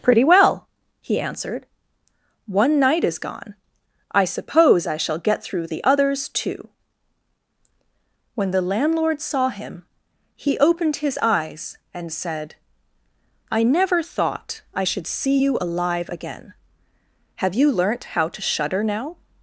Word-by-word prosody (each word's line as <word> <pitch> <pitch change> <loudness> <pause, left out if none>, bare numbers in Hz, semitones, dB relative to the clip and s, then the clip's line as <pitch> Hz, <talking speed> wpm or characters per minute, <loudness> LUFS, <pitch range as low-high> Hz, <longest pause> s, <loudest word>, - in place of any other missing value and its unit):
'Pretty 245 -1 +5
well!' 360 +7 +6 0.3
he - - -2
answered. - - -6 0.8
'One 225 +9 +2
night 280 +5 +3
is - - 0
gone, - - -9 0.6
I - - +4
suppose 315 - +4
I 155 - -2
shall 155 0 -1
get 215 +4 0
through 170 -3 -5
the 160 -1 -7
others 275 0 +2
too.' - - -4 1.6
When 200 -5 -2
the 190 0 +1
Landlord 305 - 0
saw 270 -4 0
him 200 -6 -11 0.5
he 285 - -1
opened 325 0 +3
his 290 -2 -3
eyes, 165 -7 -1 0.2
and 170 -2 -8
said: 155 -2 -6 1.0
'I 225 - +2
never 345 +9 +3
thought 335 - -4
I 190 - -2
should 190 -2 -2
see 275 - 0
you 275 0 +2
alive 175 0 -2
again. - - -10 0.8
Have 190 -2 -1
you 285 +3 +4
learnt 205 +5 -2
how 160 -1 +1
to - - -12
shudder 185 +8 -1
now?' 225 +11 -4
225 Hz, 135 wpm, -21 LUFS, 180-285 Hz, 1.6 s, well